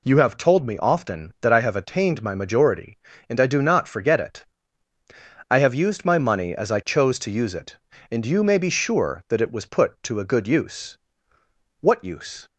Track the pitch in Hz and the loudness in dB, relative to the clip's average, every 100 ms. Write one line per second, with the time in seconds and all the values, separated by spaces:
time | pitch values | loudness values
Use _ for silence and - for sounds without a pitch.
0 | 131 139 123 - 165 185 123 104 113 165 | 4 4 4 2 2 4 2 -2 0 0
1 | - 85 90 - 117 117 117 98 - 185 | -2 -10 -12 -2 4 4 4 -4 -4 -2
2 | 190 131 107 98 98 113 147 90 - - | 0 0 -4 -6 -2 2 2 0 -10 -20
3 | _ - _ 120 131 143 143 175 - 110 | _ -20 _ 0 2 2 2 0 -2 -4
4 | 110 160 - - _ _ _ _ _ _ | 0 0 -2 -12 _ _ _ _ _ _
5 | _ - - - - 127 139 127 196 202 | _ -20 -20 -20 0 2 2 2 -2 -2
6 | 180 170 123 98 87 - 104 107 - 151 | 0 2 2 0 -2 -6 -4 -4 -2 0
7 | 135 127 - 104 113 90 - - _ - | 0 0 -4 -4 -4 -6 -14 -20 _ -20
8 | - 117 113 190 208 202 180 - - 214 | -8 -6 -2 0 2 2 0 -2 -2 0
9 | 80 80 _ 110 117 113 - - 139 _ | 0 -4 _ 0 0 -4 -4 0 0 _
10 | - 107 98 123 101 151 - - - - | -8 -6 -2 -2 0 -2 -2 -12 -16 -18
11 | _ _ _ _ _ _ _ _ 170 233 | _ _ _ _ _ _ _ _ 0 0
12 | 92 82 - - - | -4 -10 -14 -18 -20